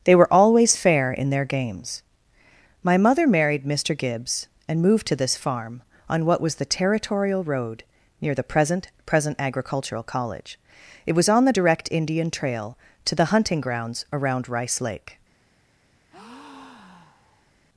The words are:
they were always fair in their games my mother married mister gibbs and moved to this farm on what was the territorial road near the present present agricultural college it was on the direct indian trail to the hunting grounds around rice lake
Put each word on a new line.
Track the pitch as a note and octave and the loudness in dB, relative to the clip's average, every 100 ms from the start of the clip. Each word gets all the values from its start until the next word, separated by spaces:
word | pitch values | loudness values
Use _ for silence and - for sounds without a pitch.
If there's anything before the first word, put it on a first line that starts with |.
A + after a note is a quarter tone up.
they | - | 8
were | F3+ F3 | 8 8
always | F3+ G#3+ A#3 A#3 | 6 6 6 4
fair | - F#3+ D3+ C3 | 4 2 2 0
in | - C#3 | -2 -2
their | C#3 | -2
games | C3+ C3+ B2 F#2 - - _ _ _ _ _ _ _ _ | -2 -4 -4 -8 -12 -16 _ _ _ _ _ _ _ _
my | F3+ F3+ | 0 4
mother | G#3+ C4+ D#4+ | 4 4 4
married | F3 D3 D3 | 4 2 0
mister | C#3 C#3+ - | -2 -4 -2
gibbs | D3 B2+ A#2 B2 - - _ - | -4 -4 -6 -6 -8 -10 _ -6
and | D#3+ | 0
moved | F3+ A3 - | 2 2 0
to | |
this | D3 C3 | -2 -2
farm | - D3 B2 A2+ A#2+ _ _ - | -2 -4 -6 -8 -16 _ _ -6
on | E3 | -2
what | D#3+ E3+ | 0 0
was | D#3+ | -2
the | - | -4
territorial | F#3 - F#3+ G#3+ - G3+ G3 F#3+ | -6 -2 0 -2 -4 -4 -2 -4
road | E3 C3+ A#2 A2 _ _ _ _ | -4 -4 -6 -10 _ _ _ _
near | D3+ | -4
the | C3+ | -4
present | - D#3 D3 F3+ - _ | 0 0 2 -2 -6 _
present | - D#3+ D3+ - | -2 0 0 -4
agricultural | C#3 C3 - C#3 - A2+ | -4 -6 -6 -6 -6 -10
college | - C3 A#2+ F2 - - _ - - - | -6 -6 -6 -8 -14 -20 _ -20 -20 -10
it | - | -2
was | E3 F3 | 2 4
on | A3 | 4
the | C4 | 4
direct | G#3 F3 E3 - | 4 2 0 -2
indian | E3 D#3 D#3+ E3 | -4 -2 -2 -4
trail | - C#3 A#2 G#2 - _ _ | -4 -6 -6 -8 -14 _ _
to | - | -4
the | E3 D#3+ | 0 2
hunting | G#3+ G#3+ D#3+ | 2 0 -2
grounds | B2+ A#2+ A#2 A#2 - | -2 -6 -6 -10 -8
around | D3 C#3 B2+ B2 | -4 -2 -2 -4
rice | A#2+ A#2+ - | -6 -4 -4
lake | B2 F#2 - - _ _ _ _ _ _ _ _ _ F4+ G#3+ C4 C#4+ C4+ C4 A#3+ F#3+ F3+ D#3+ _ _ _ _ _ _ | -6 -8 -14 -20 _ _ _ _ _ _ _ _ _ -20 -20 -20 -20 -20 -20 -20 -20 -20 _ _ _ _ _ _ _